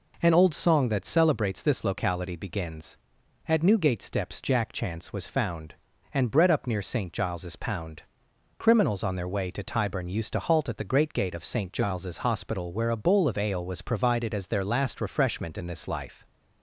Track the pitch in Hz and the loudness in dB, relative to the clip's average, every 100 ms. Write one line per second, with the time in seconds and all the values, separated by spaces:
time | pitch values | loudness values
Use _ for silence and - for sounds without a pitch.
0 | _ - 170 165 185 - 175 156 127 104 | _ 2 4 6 6 4 4 4 4 0
1 | - 170 160 117 98 95 - 131 107 95 | 2 4 4 2 0 0 0 0 0 0
2 | 104 90 90 85 90 101 85 80 - - | 0 0 -4 -6 -4 -4 -4 -6 -8 -8
3 | _ _ _ _ - 160 170 214 156 117 | _ _ _ _ -2 2 4 4 4 2
4 | - 110 90 - - 127 110 - 101 85 | -2 -2 -2 -6 0 0 0 -4 -4 -4
5 | - 101 - 135 104 82 78 - _ _ | -6 -6 -4 -2 -2 -4 -10 -16 _ _
6 | _ 139 123 135 180 156 - 107 - 117 | _ -2 0 2 4 2 0 -2 0 -2
7 | 92 - 92 87 87 - - 95 80 78 | -2 -4 -4 -4 -8 -6 -4 -4 -6 -12
8 | - _ _ _ _ _ - 233 151 101 | -18 _ _ _ _ _ 4 4 4 2
9 | 101 92 90 98 92 92 - 117 104 92 | -2 -2 -2 -2 -2 -4 -4 -2 0 -2
10 | 87 101 110 - - 160 135 - 98 131 | -2 -4 -2 -4 0 0 0 -6 0 0
11 | 156 - 98 85 - 117 92 - 104 92 | 2 0 -2 -4 -4 -4 -4 -2 -2 -2
12 | 90 - 123 110 - 98 87 92 117 113 | -4 -2 -2 -2 -4 -4 -4 -2 -2 0
13 | 160 202 151 101 104 90 87 90 - 110 | 2 4 2 0 -2 -2 -4 -6 -4 0
14 | 123 120 113 104 - 104 98 123 139 - | 2 2 0 -4 -2 -2 0 0 0 -2
15 | 113 - 131 - 82 92 87 85 - 78 | -4 0 0 0 -6 -6 -6 -4 -2 -4
16 | 69 - - _ _ _ | -6 -16 -20 _ _ _